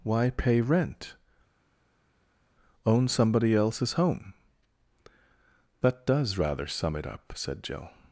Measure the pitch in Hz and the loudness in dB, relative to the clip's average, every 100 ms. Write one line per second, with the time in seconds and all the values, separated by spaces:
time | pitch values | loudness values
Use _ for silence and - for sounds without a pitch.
0 | 113 113 123 - 127 120 117 175 160 - | -2 0 0 0 2 2 4 0 0 -8
1 | - - _ _ _ _ _ _ _ _ | -18 -20 _ _ _ _ _ _ _ _
2 | _ _ _ _ _ _ _ _ 113 117 | _ _ _ _ _ _ _ _ 2 2
3 | 127 - 113 110 113 107 110 - 120 - | 2 2 2 4 4 2 2 -2 -4 0
4 | 175 - 98 - _ _ _ _ _ _ | 0 -2 -10 -20 _ _ _ _ _ _
5 | - _ _ _ _ _ _ _ 127 127 | -20 _ _ _ _ _ _ _ 0 2
6 | - 139 123 95 76 69 73 - 82 76 | 0 0 0 0 0 -2 -6 -4 -2 -2
7 | 71 - _ - - 69 - - - - | -8 -12 _ -10 -8 -8 -10 -10 -12 -20
8 | - | -20